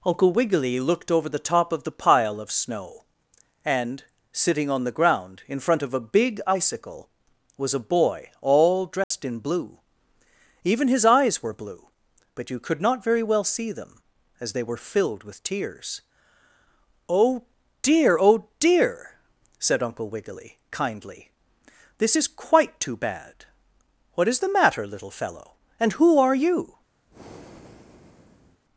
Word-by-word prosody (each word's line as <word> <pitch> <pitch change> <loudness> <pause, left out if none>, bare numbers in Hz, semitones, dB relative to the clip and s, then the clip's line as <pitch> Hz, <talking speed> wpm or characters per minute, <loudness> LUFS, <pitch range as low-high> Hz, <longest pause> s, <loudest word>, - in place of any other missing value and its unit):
Uncle 180 0 +3
Wiggily 160 - +1
looked 170 +6 -2
over 165 -2 +1
the 150 - -4
top 170 +3 +1
of 165 - -4
the 160 - -6
pile 105 -6 +3
of 105 -1 -11
snow, - - -5 0.6
and, 130 +2 -2 0.3
sitting 150 -4 0
on 135 -2 -2
the 125 - -3
ground, 95 - 0
in 140 - -7
front 155 +3 +1
of 135 -2 -6
a 130 - 0
big 205 - +1
icicle, 190 - -2 0.5
was 135 0 -2
a - - -1
boy 170 +8 0
all 170 +7 +4
dressed 190 0 -4
in 125 -4 -6
blue. 150 +10 -5 0.9
Even 230 +10 +1
his 255 -2 +3
eyes 240 - +5
were 115 -2 -5
blue, 105 -1 -14 0.5
but - - -11
you 125 -2 -7
could 160 +6 -5
not 245 +4 +1
very 230 0 +1
well 215 -2 +1
see 210 +2 -2
them, - - -15 0.4
as 120 -4 -7
they 125 - -3
were 120 0 -7
filled 110 - -2
with 105 -1 -18
tears. 195 0 -6 1.1
"Oh, 230 +7 +2 0.4
dear! 285 - +5
Oh, 210 +2 +5
dear!" 480 +11 +2 0.4
said - - +1
Uncle 115 -2 -7
Wiggily, 110 -1 -13
kindly. 105 -3 -7 0.7
"This 220 +7 +3
is 310 -3 +3
quite 320 +2 +2
too - - -4
bad! - - -8 0.7
What 175 +6 +2
is 250 - +1
the 385 0 -2
matter, 400 - +3
little - - -13
fellow; - - -10 0.2
and 230 -2 +1
who 325 - +5
are 265 0 +5
you?" 335 +6 -1
175 Hz, 150 wpm, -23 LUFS, -, 1.1 s, eyes